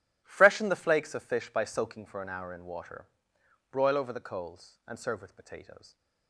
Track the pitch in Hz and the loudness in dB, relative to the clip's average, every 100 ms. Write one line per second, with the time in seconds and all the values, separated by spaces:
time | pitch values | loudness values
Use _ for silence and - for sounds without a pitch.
0 | _ _ - - 202 - 208 175 - 156 | _ _ -20 8 8 8 -2 0 4 2
1 | - 123 - 120 - 117 104 - 110 113 | 2 -10 -4 -4 -2 -4 -2 -2 -4 -6
2 | 101 101 95 92 90 87 90 85 82 - | -12 -10 -8 -8 -10 -12 -10 -12 -10 -16
3 | - _ _ _ _ _ _ 131 135 143 | -18 _ _ _ _ _ _ 2 2 2
4 | 127 117 - 101 85 87 - _ - 113 | -2 -10 -8 -10 -10 -14 -20 _ -16 -8
5 | - 104 98 - - 82 - - - _ | -6 -6 -10 -20 -18 -18 -18 -20 -20 _
6 | _ _ | _ _